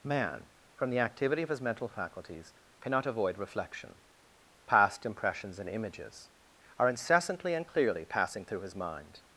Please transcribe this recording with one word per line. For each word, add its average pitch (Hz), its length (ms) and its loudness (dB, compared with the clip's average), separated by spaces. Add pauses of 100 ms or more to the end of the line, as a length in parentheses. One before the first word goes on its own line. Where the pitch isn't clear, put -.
Man, 120 440 2 (260)
from 131 160 0
the 123 80 2
activity 135 460 2
of 151 60 -6
his 139 120 -2
mental 120 260 -2
faculties, 85 640 -10 (260)
cannot 131 260 0
avoid 104 320 0
reflection: - 640 -8 (680)
past 101 400 6
impressions 98 540 -4
and 92 100 -8
images - 600 -10 (480)
are 123 100 6
incessantly 175 640 2
and 165 140 -2
clearly 104 400 0
passing 98 400 -2
through 98 160 -6
his 92 160 -10
mind. 80 480 -10 (120)